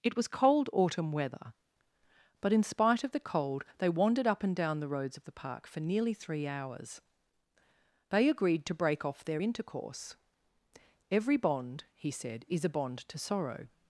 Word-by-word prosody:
It 235 0 +1
was 240 -2 +2
cold 275 +4 +5
autumn 175 -4 +2
weather 140 -5 -4 0.9
but 200 +2 +3
in 215 -1 +7
spite 230 +4 +4
of 280 - -2
the 295 - -1
cold 140 - -2
they 180 -2 +3
wandered 215 +9 +3
up 210 -2 +2
and 190 -2 +1
down 155 -3 0
the 145 - -5
roads 135 -2 -4
of - - -18
the - - -15
Park - - -10
for - - -10
nearly 215 +8 +1
three 155 -7 -5
hours. 135 -3 -8 1.1
They 215 +8 +6
agreed 175 - +3
to 180 - -3
break 155 -3 +1
off 145 0 -5
their 160 0 -2
intercourse: 225 +2 -5 0.9
every 220 +9 +4
bond, 135 - -2
he 150 - -5
said, 120 -2 -8
is 175 0 0
a - - +2
bond 135 -5 -4
to 155 - -11
sorrow. 170 - -4
170 Hz, 175 wpm, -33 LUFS, 145-220 Hz, 1.1 s, in